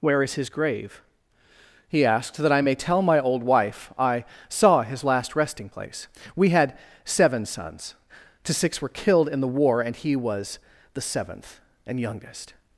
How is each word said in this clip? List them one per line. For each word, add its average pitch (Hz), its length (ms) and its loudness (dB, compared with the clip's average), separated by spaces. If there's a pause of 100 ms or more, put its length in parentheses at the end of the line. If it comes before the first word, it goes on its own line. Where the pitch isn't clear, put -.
Where 143 200 2
is 131 120 -2
his 135 160 -6
grave?" 120 520 -6 (840)
he 147 180 2
asked," 117 320 0
that 151 140 2
I 143 100 4
may 135 140 2
tell 175 260 0
my 165 180 4
old 127 240 0
wife 120 540 0
I 123 280 0 (240)
saw 180 320 4
his 120 220 -8
last 127 320 0
resting 147 340 -4
place. - 400 -14 (280)
We 180 160 4
had 156 260 2 (280)
seven 127 400 2
sons; 80 500 -12 (480)
to 170 100 -4
six - 280 -2
were 139 80 -6
killed 170 400 2
in 139 120 -4
the 135 60 0
war, 127 340 2
and 117 140 -4
he 147 200 -2
was 107 440 -4 (340)
the 131 80 -8
seventh - 580 -8 (280)
and 123 120 -6
youngest." - 540 -10 (240)